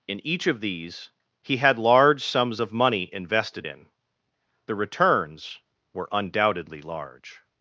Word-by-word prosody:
In 100 +4 -8
each 170 +3 -3
of 110 - 0
these 85 -5 -8 0.3
he 140 - -2
had 135 -1 +4
large 130 +5 +6
sums 125 -5 -1
of 115 -1 -4
money 115 -6 +1
invested 110 +4 -4
in - - -12 0.8
the - - -5
returns 75 0 -1 0.3
were - - -9
undoubtedly 100 -5 -2
large. 75 -5 -13
110 Hz, 135 wpm, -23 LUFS, 90-125 Hz, 0.8 s, large